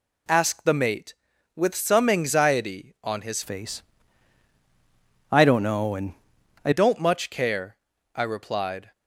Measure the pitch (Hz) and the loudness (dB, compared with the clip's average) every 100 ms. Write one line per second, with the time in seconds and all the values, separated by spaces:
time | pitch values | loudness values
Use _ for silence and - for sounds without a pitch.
0 | _ _ - 165 165 - 160 147 120 104 | _ _ 0 2 2 -2 0 2 0 -2
1 | - _ _ _ _ - 180 - - 208 | -8 _ _ _ _ -2 -2 -2 2 2
2 | 240 196 147 151 151 131 107 95 - _ | 4 0 2 4 4 2 -2 -10 -16 _
3 | - 107 101 110 - 98 110 - _ _ | -8 -6 -6 -8 -8 -10 -10 -14 _ _
4 | _ _ _ _ _ _ _ _ _ _ | _ _ _ _ _ _ _ _ _ _
5 | _ _ _ 139 147 120 104 107 107 95 | _ _ _ 4 6 4 0 -2 -4 -4
6 | 98 - _ _ _ _ 143 147 220 254 | -8 -10 _ _ _ _ -4 2 2 2
7 | 165 180 - - 123 104 95 _ _ _ | -2 -2 -6 -4 -4 -4 -8 _ _ _
8 | _ - 117 107 - 107 95 95 - _ | _ -6 -6 -6 -6 -4 -4 -8 -14 _